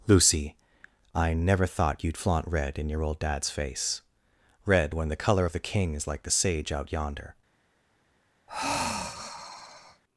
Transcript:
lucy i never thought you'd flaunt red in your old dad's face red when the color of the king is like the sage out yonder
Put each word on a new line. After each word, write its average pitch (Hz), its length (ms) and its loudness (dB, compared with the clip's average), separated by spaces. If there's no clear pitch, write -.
lucy 85 480 6
i 82 200 2
never 92 340 4
thought 76 380 0
you'd 82 120 -2
flaunt 82 300 0
red 73 320 -2
in 76 100 -2
your 78 140 -2
old 76 160 -2
dad's 73 300 -2
face - 520 -4
red 80 300 4
when 80 160 -2
the 76 60 0
color 95 300 2
of 85 100 -2
the 85 60 -4
king 90 340 -2
is 73 140 -6
like 73 160 -6
the 82 60 -10
sage 82 400 0
out 73 220 -4
yonder 76 440 -6